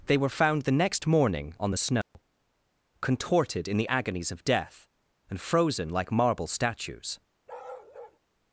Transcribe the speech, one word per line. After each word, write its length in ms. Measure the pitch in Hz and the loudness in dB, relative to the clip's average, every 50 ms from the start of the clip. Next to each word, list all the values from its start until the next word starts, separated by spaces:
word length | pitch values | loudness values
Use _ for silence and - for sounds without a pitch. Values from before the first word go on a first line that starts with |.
| - | 2
They 100 | - 143 | 2 2
were 120 | 139 139 135 | 2 2 0
found 340 | - - 165 156 156 151 135 | 2 2 2 2 2 0 2
the 80 | 147 | 2
next 340 | 135 143 175 196 - - - | 2 2 2 2 0 -2 2
morning 480 | 156 160 156 139 110 87 73 71 78 85 - | 4 4 6 4 4 2 -2 -6 -8 -8 -4
on 140 | 101 101 | -2 -2
the 60 | 95 | -2
snow, 460 | 95 - - 131 113 - _ _ - _ _ _ _ _ _ _ _ _ _ _ _ _ _ _ _ | -2 -2 0 0 -2 -2 _ _ -20 _ _ _ _ _ _ _ _ _ _ _ _ _ _ _ _
contorted 680 | - - 131 - - - 180 175 143 - - 98 82 | -2 -2 -2 -2 0 2 2 2 2 0 -4 -6 -4
in 100 | 92 104 | 0 0
the 120 | 104 113 | 0 0
agonies 440 | - 127 131 - 110 92 90 85 - | 2 0 -2 -2 -2 -4 -4 -6 -6
of 120 | 92 - _ | -10 -6 _
death, 440 | - 123 101 78 - - - - _ _ _ _ _ _ _ _ _ | 2 2 2 0 -4 -14 -20 -20 _ _ _ _ _ _ _ _ _
and 120 | 104 95 | -10 -10
frozen 480 | - - - 170 170 160 120 - 87 78 | -4 0 2 2 2 2 0 -2 -4 -2
like 220 | 85 90 92 - | -2 -2 -2 0
marble 360 | 110 113 123 123 107 - 85 | 2 2 4 2 2 0 -4
statues. 720 | - - - 123 117 113 - - - 64 57 - - - - _ _ _ _ _ - - - - - - - - - - 480 480 - _ _ _ _ _ _ _ _ | -6 -2 -2 -2 -2 -2 -6 -10 -12 -12 -12 -12 -12 -12 -14 _ _ _ _ _ -18 -16 -14 -14 -14 -14 -16 -18 -20 -18 -18 -18 -18 _ _ _ _ _ _ _ _